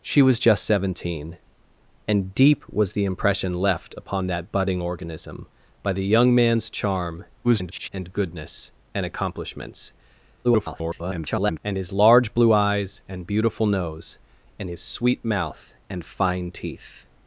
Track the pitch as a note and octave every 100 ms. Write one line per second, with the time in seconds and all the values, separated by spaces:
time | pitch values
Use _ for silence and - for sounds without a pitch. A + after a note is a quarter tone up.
0 | - D3 C3 A#2+ A#2 A2 - G2+ F#2+ F2+
1 | - E2 D2+ E2 _ _ _ _ _ _
2 | - G#2 F#2+ G2 C#3 D3 - G2+ G2+ G#2
3 | G2 F#2 G2+ G2 F#2 F2 G2 E2+ - -
4 | - G2 F#2 F2 F2+ G2 F#2+ F2+ F2 F2
5 | E2+ D#2+ E2 - - _ _ _ G2+ F#2+
6 | G2 A2 B2 B2 A#2+ A#2 - - G#2 F#2
7 | F2 E2 - _ A#2+ A2 F2+ - - G2
8 | F2+ G#2 F#2+ D#2+ D2 - - _ _ G2+
9 | F2 - F#2+ F2+ E2 - A1+ - - _
10 | _ _ _ _ B2 A2+ - - E2 -
11 | F2+ F#2 D#2 A2 G2+ - G#2 F#2+ F#2+ G2
12 | G#2+ B2 A#2 - A#2 G#2+ G2+ G2+ G2 -
13 | - F#2 F2+ G#2 A2+ - G#2+ G2 F2 D#2
14 | - - _ _ _ - F#2 F2 - -
15 | B2 A#2+ A2+ G2+ E2 - - _ _ F#2
16 | - - F#3 F#2 F2+ - F2 C#2+ - -
17 | - _